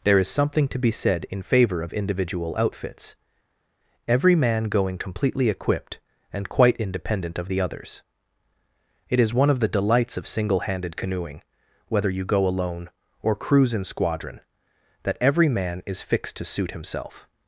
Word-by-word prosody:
There 100 -1 +6
is 95 - +2
something 145 +2 +2
to 130 - -5
be 120 -2 +3
said 95 -5 +1
in 95 0 -6
favor 105 -8 +3
of 85 - -8
individual 95 -4 -3
outfits, - - -3 0.9
every 130 +10 +5
man 115 -8 +2
going 95 -3 0
completely 120 +7 -1
equipped 100 - -2 0.3
and 100 -1 -5
quite 125 -2 +6
independent 95 -3 -4
of 90 +2 -5
the 95 0 -1
others. 90 -2 -5 1.1
It 125 - +1
is 115 -2 +4
one 135 +4 +4
of 140 -3 +3
the 110 - +2
delights 115 +4 +2
of - - -5
single 105 -4 +1
handed 90 -3 -4
canoeing, 90 -6 -5 0.5
whether 105 -2 +1
you 95 0 -3
go 100 0 +2
alone 90 -2 -3 0.3
or 110 - +1
cruise 135 +2 +3
in 105 -4 -1
squadron, 80 -3 -2 0.6
that - - -2
every 150 +6 +4
man 90 -7 -3
is 95 -2 -2
fixed - - -2
to - - -5
suit - - 0
himself. - - -6
100 Hz, 165 wpm, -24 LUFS, 95-120 Hz, 1.1 s, There